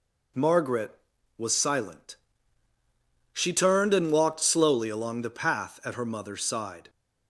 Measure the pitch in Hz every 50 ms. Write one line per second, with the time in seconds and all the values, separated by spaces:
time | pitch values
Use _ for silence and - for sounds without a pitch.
0 | _ _ _ _ _ _ _ 131 139 160 170 175 156 131 123 113 107 - - _
1 | _ _ _ _ _ _ _ - 113 113 - - - 147 143 135 110 90 80 76
2 | _ - - _ _ _ _ _ _ _ _ _ _ _ _ _ _ _ _ _
3 | _ _ _ _ _ _ _ - - 180 170 - 190 185 190 196 202 214 196 185
4 | 170 156 151 156 160 160 156 - - - - 165 160 151 139 117 113 110 107 110
5 | 113 117 117 120 117 113 - - - 165 147 110 95 87 - - - 123 101 117
6 | 120 117 110 107 98 101 101 - - - 127 113 107 98 90 85 - - _ _
7 | _ _ _ _ _